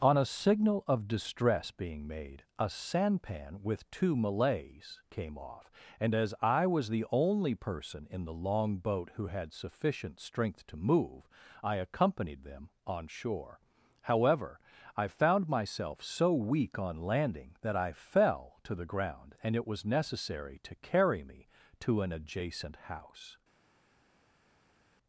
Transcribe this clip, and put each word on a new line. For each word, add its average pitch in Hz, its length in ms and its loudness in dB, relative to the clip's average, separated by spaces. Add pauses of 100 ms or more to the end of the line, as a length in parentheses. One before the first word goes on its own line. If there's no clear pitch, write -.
On 143 140 8
a 139 80 6
signal 208 600 4
of 117 200 2
distress 110 600 2
being 76 380 -6
made, 76 340 -8 (160)
a 92 140 0
sanpan 104 880 -2
with 101 300 -2
two 175 260 2
Malays 101 960 0
came 78 260 -8
off, 65 340 -14 (300)
and 110 140 2
as 110 260 2
I 131 260 4
was 160 220 2
the 110 240 0
only 170 420 2
person 76 560 -6
in 92 140 -6
the 82 80 -6
long 101 460 0
boat 92 380 -2
who 101 120 -4
had 85 240 -6
sufficient - 680 -4
strength - 500 -4
to 85 100 -12
move, 90 500 0 (360)
I 104 140 0
accompanied 92 680 0
them 71 260 -14 (160)
on 85 220 -4
shore. 92 520 -6 (440)
However, 117 560 2 (360)
I 104 120 0
found 170 420 2
myself 104 540 -2
so - 280 2
weak 131 460 2
on 87 240 -4
landing 92 600 -2
that 110 120 -2
I 90 160 0
fell 120 720 0
to 110 100 -4
the 87 100 -6
ground, 92 480 -4 (100)
and 110 120 0
it 117 120 0
was 104 160 -4
necessary 95 760 -2
to - 160 -16
carry 175 480 2
me - 240 -18 (320)
to 107 240 2
an 90 100 -2
adjacent 80 720 -6
house. - 560 -14 (1700)